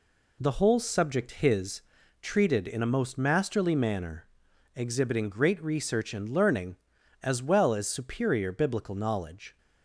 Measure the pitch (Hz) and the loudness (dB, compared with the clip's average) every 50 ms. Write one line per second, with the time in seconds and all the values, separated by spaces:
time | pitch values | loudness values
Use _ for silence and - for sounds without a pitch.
0 | _ _ _ _ _ _ _ _ 131 143 127 - 190 214 240 240 233 - - - | _ _ _ _ _ _ _ _ -2 -2 0 4 4 4 4 4 0 0 0 0
1 | 170 147 139 127 113 - - - - 143 110 98 92 101 - - _ _ _ _ | 0 2 0 -4 -4 -4 -6 2 4 4 4 4 0 -6 -10 -12 _ _ _ _
2 | _ _ _ _ - - - 208 202 180 139 104 85 - - 113 113 117 123 135 | _ _ _ _ -12 -2 2 2 4 4 4 0 0 -2 -4 -2 0 0 2 0
3 | 127 127 - - 131 139 156 185 196 - - 214 190 175 160 143 123 110 104 95 | 0 -2 -2 -2 2 2 2 2 0 0 -2 0 0 2 2 2 2 2 0 -2
4 | 87 82 80 82 - _ _ _ _ _ _ _ _ _ _ 127 123 120 117 131 | -4 -6 -10 -12 -16 _ _ _ _ _ _ _ _ _ _ -6 -6 -4 0 0
5 | 135 120 120 113 107 107 95 104 135 170 208 160 160 156 156 151 - - 123 113 | 0 2 2 0 -2 -2 0 2 2 2 2 0 -4 -4 -4 -4 -4 -2 -2 -2
6 | 110 - - 101 101 110 127 170 202 208 143 98 90 92 90 _ _ _ _ _ | -2 -2 -6 -8 -6 -2 0 2 4 4 2 0 -4 -8 -12 _ _ _ _ _
7 | _ _ _ _ - 131 135 120 131 139 185 208 190 131 110 104 101 - - - | _ _ _ _ -4 -2 -2 -2 0 2 4 4 4 4 2 0 -2 -4 -6 -6
8 | 127 - - - 233 220 147 110 98 92 92 - 151 139 117 104 - - 98 98 | -8 -10 -6 -2 0 0 2 0 0 -2 0 0 0 0 0 -4 -4 -4 -6 -2
9 | 107 110 110 98 85 78 85 98 - - _ _ _ _ _ _ | -2 0 -2 -2 -4 -8 -14 -18 -20 -20 _ _ _ _ _ _